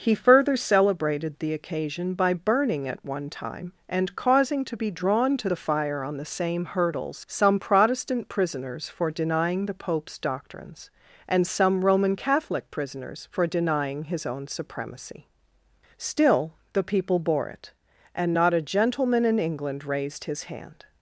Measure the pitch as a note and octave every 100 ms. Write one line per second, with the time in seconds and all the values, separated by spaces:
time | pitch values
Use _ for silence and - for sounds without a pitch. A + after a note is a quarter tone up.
0 | A#3 G#3+ - C4 C#4 C4 - G3 G3+ F3+
1 | D3+ D3 D#3+ D3 D#3 D#3 - D#3+ D#3 D#3+
2 | F3+ F#3 F#3 F3+ G#3+ B3+ C#4 D3+ C3+ -
3 | C#3+ C#3 C#3+ - A2+ - F3 _ - F#3
4 | F#3 F#3 B3+ C4+ C4 C#4+ C4+ - A3 E3+
5 | F3+ G#3+ C4 C#4 G3 E3 - D3+ D3 C#3+
6 | C3+ C#3+ D3 - E3+ E3+ F3 F#3 E3+ D3+
7 | C#3+ - - - G3+ G3+ - G3 A3 B3+
8 | - B3 A3 - F3+ C#3 B2+ C3 - -
9 | D#3+ D#3 D#3+ D#3+ E3+ F3+ G3+ F#3+ - D#3+
10 | D#3 - D3+ C3 _ - - - - _
11 | _ - - F3+ F3+ - F#3+ F#3+ F#3+ G3
12 | G3 G3 - C#4+ - D3 - - C#3 C#3
13 | B2+ - - - E3+ F3 E3+ D3+ C#3+ C#3
14 | D3+ E3 C#3 C3+ C#3 - D#3 - A2+ B2
15 | - - - _ _ _ _ _ _ _
16 | - - D4+ C#3+ D#3 _ _ G3 F#3+ G3+
17 | F3+ F3+ E3 D3+ - - - _ _ _
18 | _ - F3 E3 F3 E3+ D3 G3 A#3 B3
19 | B3+ A#3+ A#3 A3+ E3 D3+ C#3+ C#3 C#3+ C#3+
20 | C#3+ - - D3+ - C#3+ - - - _